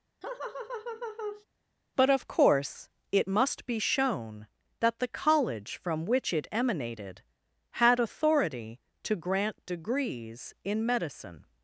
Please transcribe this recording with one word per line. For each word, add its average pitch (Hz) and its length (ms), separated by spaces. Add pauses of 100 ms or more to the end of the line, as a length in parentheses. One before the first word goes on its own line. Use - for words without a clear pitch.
(2000)
But 262 140
of 269 180
course 156 640 (240)
it 196 160
must 208 400
be 233 100
shown 120 720 (320)
that 226 220
the 247 80
college 185 680
from 165 300
which 240 260
it 160 200
emanated 120 720 (500)
had 240 260
authority 180 800 (220)
to 214 140
grant 190 500
degrees 165 960
in 214 240
medicine. 147 600 (180)